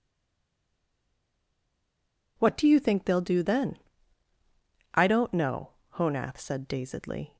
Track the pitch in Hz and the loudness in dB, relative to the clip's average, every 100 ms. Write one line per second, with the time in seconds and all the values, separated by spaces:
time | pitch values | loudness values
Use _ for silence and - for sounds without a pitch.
0 | _ _ _ _ _ _ _ _ _ _ | _ _ _ _ _ _ _ _ _ _
1 | _ _ _ _ _ _ _ _ _ _ | _ _ _ _ _ _ _ _ _ _
2 | _ _ _ _ 226 - 294 302 - 196 | _ _ _ _ 0 4 4 6 4 0
3 | - 180 175 180 165 247 233 160 _ _ | 0 -2 0 0 2 0 -2 -8 _ _
4 | _ _ _ _ _ _ _ _ _ - | _ _ _ _ _ _ _ _ _ 0
5 | 190 220 240 175 139 120 - _ _ - | 2 2 0 -2 -2 -4 -10 _ _ -4
6 | 170 139 131 - - 135 139 135 131 139 | -2 -2 -6 -10 -8 -8 -6 -8 -6 -10
7 | - - 147 | -8 -8 -8